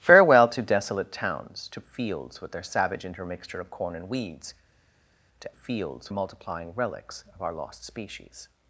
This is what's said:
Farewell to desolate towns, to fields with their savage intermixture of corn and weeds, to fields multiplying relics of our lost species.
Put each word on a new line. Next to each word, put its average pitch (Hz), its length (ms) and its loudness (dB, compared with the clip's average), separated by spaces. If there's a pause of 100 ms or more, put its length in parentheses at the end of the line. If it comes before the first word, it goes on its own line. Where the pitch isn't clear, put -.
Farewell 160 460 10
to 120 160 -4
desolate 101 480 0
towns, - 560 -8
to - 120 -14
fields 90 640 -8
with - 100 -12
their - 120 -10
savage 92 420 -2
intermixture 90 540 -10
of 90 100 -12
corn 87 260 -8
and 87 140 -12
weeds, 101 460 -8 (840)
to - 160 -14
fields 87 640 -8
multiplying 87 640 -8
relics - 480 -8 (100)
of - 80 -14
our 85 120 -4
lost 78 300 -12
species. - 680 -16 (200)